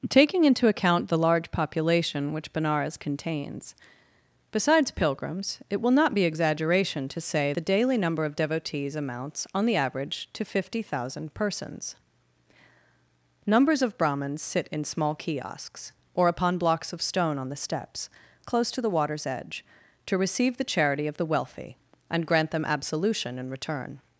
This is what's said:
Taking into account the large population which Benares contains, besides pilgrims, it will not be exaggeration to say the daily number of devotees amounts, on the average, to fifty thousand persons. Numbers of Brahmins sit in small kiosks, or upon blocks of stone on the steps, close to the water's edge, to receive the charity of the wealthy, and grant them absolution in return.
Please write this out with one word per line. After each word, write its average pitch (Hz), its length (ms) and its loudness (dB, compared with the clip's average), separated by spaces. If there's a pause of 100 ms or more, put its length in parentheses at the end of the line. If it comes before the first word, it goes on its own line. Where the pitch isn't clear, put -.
Taking 302 360 6
into 254 220 6
account 185 420 4
the 165 80 2
large 165 340 2
population 160 800 0
which 156 200 -8
Benares 151 440 0
contains, - 760 -6 (760)
besides 294 380 4
pilgrims, 156 720 -2 (100)
it 196 100 -2
will 240 120 2
not 277 240 4
be 196 80 4
exaggeration 160 840 0
to 170 120 -8
say 143 320 0
the 156 80 0
daily 226 380 2
number 165 260 0
of 147 100 -2
devotees 151 600 -2
amounts, 135 580 -6
on 202 120 0
the 233 100 2
average, 135 580 -2
to 214 120 -6
fifty 208 360 -4
thousand 139 520 -6
persons. - 600 -6 (1500)
Numbers 269 340 6
of 233 160 0
Brahmins 143 460 0
sit - 280 -4
in 151 140 -4
small 151 300 -2
kiosks, - 760 -10 (200)
or 180 160 4
upon 180 300 0
blocks 165 340 0
of 165 80 -10
stone 160 380 0
on 131 100 -6
the 143 80 -8
steps, - 540 -8 (340)
close 240 260 0
to 247 120 -4
the 226 60 0
water's 156 360 0
edge, - 400 -8 (400)
to 190 120 0
receive 240 420 0
the 269 40 -2
charity 147 440 0
of 151 100 -6
the 170 80 -2
wealthy, 131 520 -4 (340)
and 165 160 0
grant 156 240 4
them 156 140 -2
absolution 151 760 -2
in 127 100 -8
return. 131 520 -8 (180)